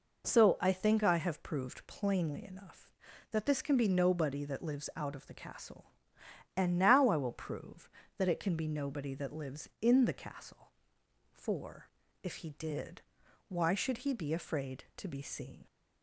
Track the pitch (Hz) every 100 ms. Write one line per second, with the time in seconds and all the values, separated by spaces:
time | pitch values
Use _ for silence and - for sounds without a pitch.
0 | _ _ - 233 214 - 185 185 214 214
1 | 202 170 160 151 - 147 131 - - -
2 | 202 196 160 139 - 185 196 - - _
3 | - - _ 214 247 277 - 269 220 180
4 | 180 175 151 143 147 139 165 147 - -
5 | 143 139 - - 123 - - - - _
6 | _ _ - - - - 180 175 190 269
7 | 262 156 127 - - 113 - - - -
8 | - - 185 165 202 160 156 151 143 147
9 | 139 135 139 156 143 147 - _ 233 254
10 | 220 - - - - - - _ _ _
11 | _ _ _ _ - 170 82 - - _
12 | _ _ 175 - 160 147 160 143 - -
13 | _ _ _ _ _ 175 165 202 - 240
14 | 277 247 147 165 - 147 135 131 - -
15 | 180 143 143 - 139 - - _ _ _